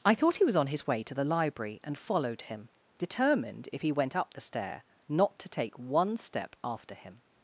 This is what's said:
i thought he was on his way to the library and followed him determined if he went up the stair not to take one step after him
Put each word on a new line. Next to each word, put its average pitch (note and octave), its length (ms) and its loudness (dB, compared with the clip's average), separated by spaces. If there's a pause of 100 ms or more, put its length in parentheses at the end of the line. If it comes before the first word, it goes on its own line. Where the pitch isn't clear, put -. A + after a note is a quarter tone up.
i G#3+ 120 6
thought E4 220 4
he G#4 80 6
was A#3 100 4
on C#3+ 120 6
his C#3+ 200 -2
way A2+ 160 0
to - 100 -10
the C#3 100 -2
library C#3+ 600 -2
and C#3+ 140 -8
followed C3+ 460 -2
him G#2+ 260 -12 (280)
determined D#3+ 720 0
if - 120 -6
he D#3 100 0
went C#3 240 0
up - 180 -2
the C#3+ 60 -12
stair - 440 -6 (240)
not E3+ 320 2
to - 100 -14
take A#2+ 280 -4
one D#3 380 0
step - 480 -8
after A#2 300 -8
him G2+ 280 -18 (220)